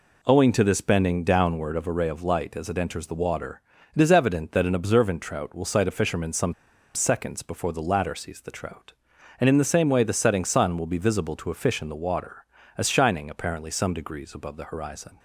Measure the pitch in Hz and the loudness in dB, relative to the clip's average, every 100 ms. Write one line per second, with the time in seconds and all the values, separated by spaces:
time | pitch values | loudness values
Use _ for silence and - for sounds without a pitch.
0 | _ _ - 139 131 113 101 92 - 98 | _ _ 4 6 6 4 2 2 2 2
1 | 90 87 85 90 87 82 76 80 80 85 | 4 0 2 4 4 0 -4 -4 -4 -2
2 | 82 76 87 85 73 82 82 87 87 87 | -2 -2 -2 -2 -2 -10 -6 -4 -4 -6
3 | - 82 90 80 65 - _ _ _ 147 | -8 -4 -2 -2 -6 -14 _ _ _ 2
4 | 156 180 120 87 80 95 90 90 95 113 | 6 6 6 -2 0 0 2 0 4 4
5 | 110 80 - 78 73 85 90 107 92 - | 4 -2 -6 -8 -8 -8 -2 0 0 0
6 | 110 87 80 - 90 82 _ _ _ - | -2 -2 -4 -2 -4 -4 _ _ _ -4
7 | - 120 - 71 - 85 87 80 80 98 | -2 -2 -4 -12 -12 -6 -6 -4 -2 0
8 | 82 73 - - - - - - - _ | 0 -6 -14 -16 -16 -14 -14 -16 -20 _
9 | _ _ - - 127 139 139 170 156 131 | _ _ -20 2 4 4 4 2 4 2
10 | 107 101 117 98 87 135 95 87 82 87 | 2 2 2 2 0 2 2 0 -4 0
11 | 104 107 78 78 90 80 127 - 78 76 | 0 0 -4 -6 -8 -2 -2 -2 -8 -6
12 | 87 85 - - _ _ - - - - | -4 -4 -6 -20 _ _ -16 -6 -2 2
13 | 127 82 73 - 90 80 80 - 98 82 | 2 2 -8 -8 -6 -6 -8 -4 -2 -2
14 | 76 76 67 73 73 76 73 80 76 69 | -8 -12 -12 -14 -12 -12 -10 -8 -10 -12
15 | - _ | -18 _